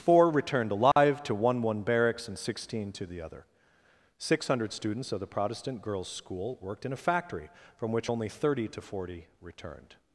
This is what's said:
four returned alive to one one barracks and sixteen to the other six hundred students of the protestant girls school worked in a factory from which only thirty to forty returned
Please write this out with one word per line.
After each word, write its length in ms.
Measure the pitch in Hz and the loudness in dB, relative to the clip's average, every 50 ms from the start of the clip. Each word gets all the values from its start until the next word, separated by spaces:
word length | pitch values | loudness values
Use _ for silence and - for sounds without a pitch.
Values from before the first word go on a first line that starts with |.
four 300 | - - 170 170 170 170 | 6 8 8 8 8 8
returned 400 | 156 143 - - 151 127 113 107 | 6 2 0 2 0 0 0 0
alive 500 | 101 101 117 135 - 147 147 147 139 139 - | 0 4 4 6 8 8 6 6 4 2 -2
to 120 | - 113 | -2 0
one 260 | 101 110 123 123 123 | 2 2 2 2 2
one 220 | 117 113 107 104 98 | 0 0 0 0 0
barracks 440 | 113 117 117 117 117 113 - - | 2 4 4 4 4 2 -2 -8
and 120 | - 95 - | -10 -10 -6
sixteen 520 | - - 110 - - - - 113 104 98 | -6 -6 -6 -6 -8 -8 -6 -6 -6 -8
to 140 | 95 - 101 | -8 -10 -10
the 140 | 87 87 87 | -8 -8 -10
other 260 | 80 80 - 67 - _ _ _ _ _ _ _ _ _ _ _ _ _ _ | -10 -10 -12 -16 -20 _ _ _ _ _ _ _ _ _ _ _ _ _ _
six 300 | _ - - 160 156 - | _ 0 0 0 0 2
hundred 240 | - 139 123 110 101 | -2 0 0 0 -4
students 400 | - - - 107 107 123 131 - | -6 -4 -4 -4 -4 -4 -4 -6
of 80 | 113 92 | -6 -6
the 80 | 98 | -6
protestant 540 | - - 107 101 104 113 - - 135 131 104 | -6 -4 -2 -2 -2 -4 -6 -8 -8 -10 -8
girls 280 | - 107 101 95 90 - | -6 -6 -6 -6 -6 -8
school 480 | - - - - 95 90 95 117 127 - | -12 -14 -12 -10 -8 -6 -6 -8 -8 -8
worked 240 | - 95 104 - - | -8 -10 -10 -8 -8
in 80 | - 135 | -8 -8
a 40 | |
factory 520 | - - 175 175 175 170 - 110 85 78 - - - - - _ | -2 -2 0 0 0 -2 -6 -10 -10 -10 -12 -20 -20 -20 -20 _
from 160 | _ 117 110 | _ -4 -2
which 180 | 113 117 113 | -2 -2 -2
only 220 | - 120 117 110 | -2 -2 -2 -4
thirty 400 | 101 - - - 151 143 127 113 | -6 -4 -2 0 0 0 0 -4
to 140 | 101 - - | -6 -6 -12
forty 460 | - - - 98 92 90 90 85 80 _ _ _ | -12 -8 -8 -8 -8 -8 -10 -14 -16 _ _ _
returned 560 | 92 87 - - - 85 71 64 - _ - _ _ _ | -20 -18 -18 -14 -14 -14 -14 -14 -18 _ -20 _ _ _